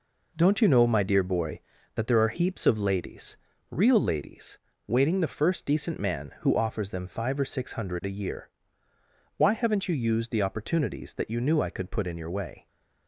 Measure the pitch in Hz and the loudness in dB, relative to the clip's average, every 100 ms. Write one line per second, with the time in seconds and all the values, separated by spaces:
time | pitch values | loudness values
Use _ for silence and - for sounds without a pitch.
0 | _ _ _ - 160 104 143 127 120 113 | _ _ _ 2 2 6 6 6 6 2
1 | 95 98 92 90 78 - _ _ _ - | 4 2 2 0 -2 -6 _ _ _ -6
2 | 107 117 110 - 175 - 143 107 101 95 | 2 4 2 2 -2 2 2 2 0 -2
3 | 76 - - - _ _ _ 110 226 240 | -4 -14 -16 -18 _ _ _ 0 2 4
4 | 110 78 50 - - - _ _ - 120 | 2 -2 -4 -16 -18 -20 _ _ -2 2
5 | 139 190 165 - 165 185 - 151 - - | 2 0 -2 0 0 0 -2 -2 -2 -2
6 | 98 76 71 - 139 - 110 - 98 92 | -2 -4 -8 -4 0 2 0 -4 -4 -4
7 | 90 - 120 139 135 - - - 98 87 | -6 -4 -4 -2 -2 -4 -6 -6 -4 -4
8 | 98 98 95 62 - _ _ _ _ _ | -4 -4 -4 -6 -10 _ _ _ _ _
9 | _ _ _ _ 165 220 226 208 - 151 | _ _ _ _ 2 2 0 0 -2 0
10 | 113 113 117 113 98 - - 165 123 73 | 2 0 0 0 0 -2 -2 -2 0 -4
11 | - - - 117 127 160 90 - 92 - | -10 -6 -4 -2 0 0 0 -4 -4 -2
12 | 90 82 82 98 82 - _ _ _ _ | -2 -6 -6 -4 -6 -10 _ _ _ _